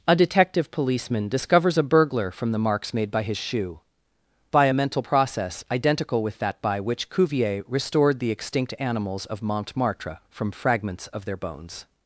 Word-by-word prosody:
A 170 - +8
detective 180 -2 +4
policeman 125 -7 -2
discovers 175 - +4
a 160 - +5
burglar 135 - +3
from 115 +5 -3
the 110 - -1
marks 110 -1 -1
made 110 -3 -2
by 110 0 0
his 110 -1 -4
shoe, 95 -8 -4 0.7
by 145 -2 +6
a 135 - +4
mental 140 0 0
process 130 - 0
identical 150 -1 +1
with 110 0 -4
that - - -4
by 100 -2 -1
which 120 +4 -3
Cuvier 125 - +1
restored 140 +2 +2
the 120 -3 -1
extinct 130 +4 -3
animals 105 -7 -3
of 105 +2 -9
Montmartre 105 +2 -3
from 105 -1 -5
fragments 105 -6 -2
of 105 -2 -10
their 100 -1 -5
bones. 85 -2 -11
120 Hz, 170 wpm, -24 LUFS, 105-140 Hz, 0.7 s, A